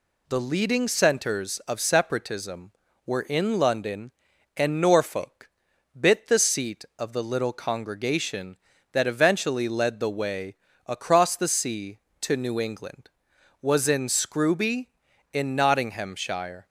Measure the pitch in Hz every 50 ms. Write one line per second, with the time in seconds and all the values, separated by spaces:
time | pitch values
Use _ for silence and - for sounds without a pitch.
0 | _ _ _ _ _ _ 131 131 123 127 151 185 214 208 247 247 247 220 - -
1 | 196 160 139 131 - 120 107 98 95 98 - - - - 120 110 - - - 160
2 | - - - 113 _ - 113 98 98 98 90 87 90 101 _ _ _ _ _ _
3 | _ - 123 127 - - 147 156 190 220 226 196 147 123 113 110 101 107 101 101
4 | 113 127 _ _ _ _ _ _ _ _ _ - 147 147 151 156 170 180 180 160
5 | 147 - - 104 - _ _ _ - _ _ _ _ _ _ _ _ _ _ 127
6 | 120 170 220 214 _ - 233 - - - - 147 127 117 104 _ - _ _ -
7 | 117 113 117 123 113 113 127 127 127 123 117 - - 123 113 113 110 107 104 101
8 | 117 123 147 165 - - - 101 92 92 92 _ _ _ _ _ _ _ _ 131
9 | 127 123 117 120 151 175 202 190 - 160 131 123 120 113 113 117 117 120 117 107
10 | 117 110 104 104 104 101 98 95 95 98 - _ _ _ _ _ _ - 123 _
11 | - - 170 170 180 175 - - 180 160 - - - 131 113 107 98 98 101 _
12 | _ _ _ _ - - 151 131 123 123 117 113 113 110 110 104 101 - - -
13 | _ _ _ _ _ _ _ _ _ _ _ _ - 135 143 147 127 143 147 135
14 | 131 123 - - - - - 151 151 156 170 165 214 220 240 247 254 _ _ _
15 | _ _ _ _ _ _ - 143 139 135 131 139 139 139 139 135 123 113 101 113
16 | 104 95 92 - - - 98 90 90 90 90 90 _ _